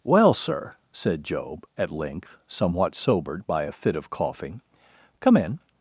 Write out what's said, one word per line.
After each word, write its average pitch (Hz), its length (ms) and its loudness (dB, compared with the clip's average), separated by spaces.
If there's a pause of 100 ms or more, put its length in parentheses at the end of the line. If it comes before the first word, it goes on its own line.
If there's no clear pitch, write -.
"Well, 185 300 6
sir," - 440 -6 (160)
said 80 320 -2
Job, 69 420 -8 (100)
at 85 140 -4
length, 76 460 -8 (100)
somewhat 87 480 0
sobered 90 540 -2
by 80 160 -2
a 73 100 -6
fit 92 240 -2
of 73 140 -8
coughing; 71 500 -6 (600)
"come 247 160 6
in. 104 220 0 (220)